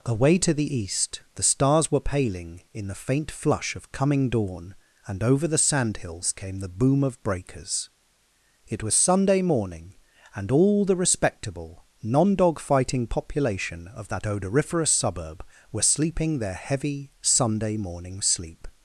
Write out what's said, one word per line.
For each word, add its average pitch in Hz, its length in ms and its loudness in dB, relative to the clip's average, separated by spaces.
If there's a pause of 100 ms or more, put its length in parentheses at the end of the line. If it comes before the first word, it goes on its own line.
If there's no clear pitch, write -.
Away 135 360 4
to 180 140 2
the 147 220 -2
East - 460 -4 (120)
the 151 80 -8
stars 147 500 2
were 143 80 2
paling 90 720 -4
in 104 160 -8
the 98 60 -8
faint 147 360 -4
flush - 460 -2
of - 160 -14
coming 135 380 2
dawn, 95 440 -4 (340)
and 98 160 -4
over 139 240 2
the 151 100 0
sandhills 98 720 -2
came 95 280 -10
the 95 80 -8
boom 131 340 4
of 135 220 -2
breakers. - 680 -6 (760)
It 110 160 -6
was 110 120 0
Sunday 190 460 4
morning, 98 560 -2 (380)
and 98 160 -6
all 202 340 6
the 190 120 2
respectable, 87 880 -2 (160)
non 160 340 4
dog 175 240 4
fighting 131 460 2
population 98 840 -4
of 107 200 -14
that 101 180 -6
odoriferous 107 640 0
suburb 85 520 -2 (300)
were 107 100 -2
sleeping 160 580 0
their 98 140 -4
heavy, 139 580 -6 (100)
Sunday 110 560 2
morning 90 420 -8
sleep. - 480 -4 (160)